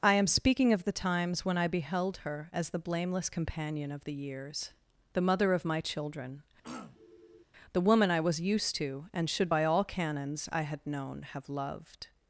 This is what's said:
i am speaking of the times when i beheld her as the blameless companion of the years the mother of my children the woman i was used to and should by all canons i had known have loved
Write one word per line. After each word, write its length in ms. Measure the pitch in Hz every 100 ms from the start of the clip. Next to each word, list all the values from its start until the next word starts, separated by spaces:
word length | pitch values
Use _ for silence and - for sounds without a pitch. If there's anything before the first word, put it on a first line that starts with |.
i 120 | 202
am 100 | 202
speaking 480 | 196 - 262 262 254
of 100 | 208
the 80 | 190
times 540 | - 185 175 175 175
when 140 | 190 175
i 80 | 175
beheld 500 | 180 143 185 185 185
her 320 | 151 147 156
as 200 | 170 165
the 80 | 196
blameless 500 | 170 170 180 180 175
companion 640 | - 160 - 151 151 143
of 120 | 143
the 100 | -
years 580 | 143 139 135 139 151 - _ _ _ _
the 80 | 185
mother 320 | 185 185 196
of 100 | 180
my 160 | 165 160
children 640 | - - 147 147 127 139 _ _ - 247 143 - - - - - _ - -
the 80 | 185
woman 300 | 180 226 196
i 100 | 165
was 180 | 165 160
used 380 | 180 214 -
to 320 | - 143 135 165
and 160 | - 165
should 220 | - 180
by 160 | 160
all 220 | 160 165
canons 640 | 208 - 160 147 139 151 -
i 120 | 165
had 180 | 151 151
known 380 | - 147 135 139 143
have 160 | 143 -
loved 600 | 143 139 - 160 - - _